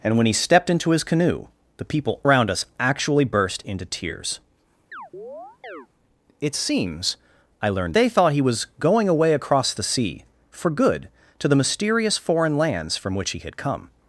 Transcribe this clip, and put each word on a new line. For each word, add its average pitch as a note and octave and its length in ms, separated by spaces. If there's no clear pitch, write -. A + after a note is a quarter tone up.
And A2 140
when A#2 80
he A2 80
stepped - 360
into E3+ 220
his D#3+ 120
canoe, D#3+ 440
the - 80
people C#3 360
around B2+ 280
us - 160
actually C#3+ 440
burst G2+ 400
into F#2 220
tears. - 540
It D3 160
seems F#2+ 600
(I G#2+ 80
learned F#2 260
they A#3+ 140
thought F3+ 260
he C#3+ 80
was B2 240
going G3 300
away D#3+ 260
across C3+ 400
the G#2 100
sea, F#2 400
for - 200
good, C#3+ 380
to D3+ 80
the C#3 80
mysterious G#3+ 600
foreign D#3+ 380
lands A2 400
from F#2+ 200
which F#2+ 160
he E2+ 80
had D#2 160
come. - 340